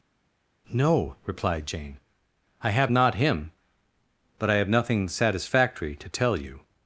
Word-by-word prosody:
"No," 145 +5 +2
replied 80 -5 -3
Jane, 75 -2 -8 0.6
"I 115 - +1
have 135 +4 +2
not 125 0 +4
him; 120 - 0 0.9
but 110 - -2
I 105 -1 +4
have 100 -1 +1
nothing 115 -3 +1
satisfactory 110 - +1
to - - -16
tell 120 -5 0
you. 65 -2 -13
110 Hz, 130 wpm, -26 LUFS, 85-125 Hz, 0.9 s, not